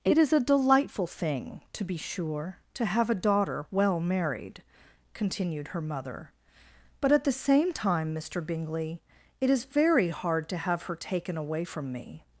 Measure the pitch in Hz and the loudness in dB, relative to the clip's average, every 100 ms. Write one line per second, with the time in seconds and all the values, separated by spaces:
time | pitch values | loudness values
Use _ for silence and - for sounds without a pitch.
0 | 285 294 302 302 247 277 262 269 277 - | 4 4 6 4 4 2 6 4 4 -4
1 | 175 - 165 135 - 156 _ - 180 170 | -6 -2 -2 -2 -6 -14 _ -8 -6 -6
2 | - - 160 151 170 - _ - 214 208 | -6 -6 -4 -4 -6 -12 _ -4 0 2
3 | 226 202 208 202 180 135 147 190 202 170 | 2 2 2 2 0 -4 -2 2 2 2
4 | 175 185 165 120 95 - _ _ - _ | 0 0 0 -4 -8 -16 _ _ -20 _
5 | _ - 202 - 180 151 147 170 156 143 | _ -4 -4 -2 -4 -4 -6 -6 -4 -6
6 | 135 - - _ _ _ - - - _ | -6 -10 -14 _ _ _ -20 -20 -20 _
7 | 269 294 294 254 - 277 359 - 196 170 | 4 6 4 0 4 4 4 0 0 0
8 | 156 156 - 180 156 160 160 160 160 165 | 0 -4 -6 -6 -4 -4 -4 -4 -4 -8
9 | _ _ _ _ 262 269 - 294 320 311 | _ _ _ _ 2 2 2 2 4 4
10 | 175 170 175 160 156 170 185 170 - 175 | 2 -2 0 -2 -2 -4 -2 -2 -4 -8
11 | - 180 180 165 151 160 170 160 139 127 | -4 -4 -4 -6 -4 -4 -4 -6 -6 -6
12 | - 156 _ _ | -10 -16 _ _